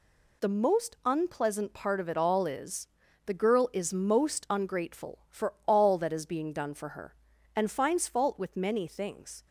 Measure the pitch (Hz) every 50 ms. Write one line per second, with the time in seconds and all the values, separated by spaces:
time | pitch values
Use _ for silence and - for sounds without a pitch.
0 | _ _ _ _ _ _ _ _ - 202 202 208 220 294 392 466 466 - - _
1 | _ 254 277 311 359 349 - - 247 220 202 208 208 196 _ - - 202 196 190
2 | 180 165 160 160 165 175 185 196 185 156 135 - - 185 - - - _ _ _
3 | _ _ _ _ _ - 196 170 214 220 240 254 254 - - 190 175 160 190 185
4 | 190 202 214 240 302 302 - - - _ 208 202 196 185 196 180 170 - - -
5 | - - - _ _ _ - - 226 196 - _ _ - 220 208 208 202 190 170
6 | 170 160 160 160 151 - 175 160 156 156 147 156 147 147 143 - 156 147 - 139
7 | 80 - _ _ _ _ _ _ _ _ _ 220 214 208 - - 262 294 349 349
8 | - - - 240 262 277 - - 190 - _ 190 185 202 226 220 175 160 - -
9 | 202 202 - - - - - - _ _